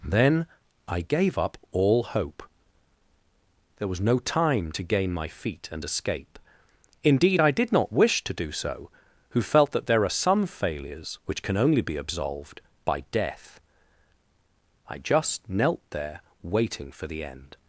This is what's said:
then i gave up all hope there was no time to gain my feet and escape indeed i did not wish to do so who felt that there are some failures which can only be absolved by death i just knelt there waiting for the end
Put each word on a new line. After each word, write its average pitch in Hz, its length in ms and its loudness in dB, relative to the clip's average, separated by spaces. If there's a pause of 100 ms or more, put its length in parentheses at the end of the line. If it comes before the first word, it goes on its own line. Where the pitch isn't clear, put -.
then 135 420 2 (420)
i 87 140 -2
gave 170 360 0
up 85 200 -2 (140)
all 104 320 2
hope 87 400 -4 (1400)
there 104 80 -4
was 92 140 -4
no 117 180 2
time 127 520 0
to 95 120 -8
gain 95 280 0
my 80 160 -4
feet - 440 -10
and 80 140 -8
escape - 560 -6 (640)
indeed 170 380 6
i 151 100 6
did 233 220 0
not 131 200 2
wish 185 320 4
to - 80 -6
do 78 200 -4
so - 380 -6 (380)
who 120 120 -2
felt 147 320 4
that 113 140 -2
there 113 180 4
are 92 40 0
some 196 380 2
failures 76 800 -6
which - 180 -6
can 98 140 -2
only 135 240 4
be 80 160 -4
absolved 71 640 -6 (240)
by 71 260 0
death - 480 -4 (1300)
i 71 120 -10
just - 500 0
knelt 107 320 0 (100)
there 76 320 -6 (200)
waiting 90 500 -2
for - 140 -10
the 78 180 -8
end 67 320 -14 (120)